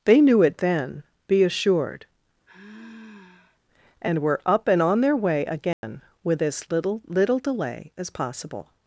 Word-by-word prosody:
They 220 +6 +8
knew 260 -8 +7
it - - +3
then, 160 -6 -2 0.2
be 195 0 +4
assured, 180 -4 0 1.9
and 165 -2 -2
were 150 -1 0
up 210 +4 +2
and 190 -6 +4
on 195 +8 +2
their 285 +2 +3
way 175 - 0
again 150 -8 -7 0.2
with 165 -2 -1
as 150 -2 -3
little 195 +7 -2
little 195 +9 +1
delay 175 - -6
as 180 -1 -8
possible. 130 -1 -9
180 Hz, 140 wpm, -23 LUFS, 155-210 Hz, 1.9 s, They